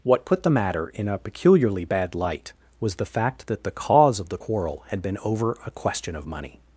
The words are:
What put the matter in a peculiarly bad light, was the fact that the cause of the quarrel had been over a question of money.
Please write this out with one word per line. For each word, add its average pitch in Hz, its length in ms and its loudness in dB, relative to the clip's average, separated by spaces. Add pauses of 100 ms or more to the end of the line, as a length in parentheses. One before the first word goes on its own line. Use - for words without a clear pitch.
What 123 220 4
put 185 160 2
the - 80 2
matter 92 400 0
in 104 180 -6
a 101 120 -2
peculiarly 110 680 2
bad 92 300 -2
light, 85 380 -4 (260)
was 104 160 -2
the 107 100 -4
fact 117 440 -4
that 107 160 -4
the 98 60 -4
cause 139 480 4
of 92 120 -10
the 92 80 -6
quarrel 87 540 -4
had 95 120 -4
been 95 220 -4
over 110 420 0
a - 60 -10
question - 420 -6
of 73 120 -10
money. 76 360 -12 (160)